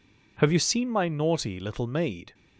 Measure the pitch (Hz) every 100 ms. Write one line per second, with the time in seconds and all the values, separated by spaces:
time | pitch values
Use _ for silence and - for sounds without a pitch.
0 | _ _ _ - 147 170 - 233 247 220
1 | 175 151 156 165 110 92 98 107 120 139
2 | 165 87 - - _